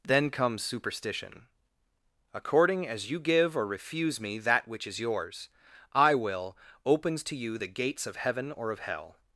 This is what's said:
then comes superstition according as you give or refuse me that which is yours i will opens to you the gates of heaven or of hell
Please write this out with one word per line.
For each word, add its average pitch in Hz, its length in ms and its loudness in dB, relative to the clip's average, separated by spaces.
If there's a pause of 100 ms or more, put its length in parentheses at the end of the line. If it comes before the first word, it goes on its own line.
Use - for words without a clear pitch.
then 139 260 4
comes 120 340 0
superstition - 840 -6 (840)
according 175 540 2
as 107 220 -8
you 160 100 -2
give 165 360 4
or 117 100 2
refuse 147 540 -2
me 107 200 -6
that 117 280 2
which 113 180 -8
is 101 140 -8
yours 104 500 -4 (440)
i 147 220 6
will 95 420 -2 (280)
opens 156 400 4
to 156 100 -6
you 113 220 -6
the 107 120 -4
gates 120 400 -4
of 101 100 -10
heaven 127 340 -2
or 117 220 -6
of 104 80 -6
hell 80 380 -8 (180)